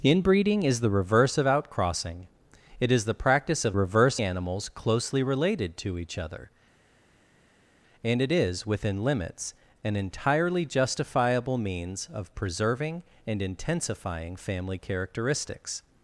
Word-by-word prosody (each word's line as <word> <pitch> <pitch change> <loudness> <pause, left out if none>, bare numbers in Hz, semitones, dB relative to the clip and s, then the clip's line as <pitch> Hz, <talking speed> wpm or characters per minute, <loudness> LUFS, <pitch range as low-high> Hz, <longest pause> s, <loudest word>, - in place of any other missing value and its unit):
Inbreeding 190 +6 +5
is 130 -4 +3
the 115 -1 +2
reverse 110 - +4
of 150 - +4
outcrossing. 90 - 0 0.5
It 125 0 +2
is 125 -4 +4
the 115 - 0
practice 135 +6 +3
of 110 -4 0
reverse 110 +7 +4
animals 90 0 -3
closely 120 +4 0
related 135 - 0
to 95 -4 -5
each 85 - -8
other, - - -9 1.5
and 120 +2 +1
it 135 +5 +1
is, 90 - +1
within 105 0 -2
limits, 130 - -2 0.3
an 105 -1 -1
entirely 150 - +1
justifiable 130 -2 +1
means 95 -4 -5
of 105 -4 -10
preserving 120 - -2 0.2
and 105 -2 -2
intensifying 95 - -4
family 95 -1 -6
characteristics. 95 +9 -4
115 Hz, 125 wpm, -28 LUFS, 95-135 Hz, 1.5 s, Inbreeding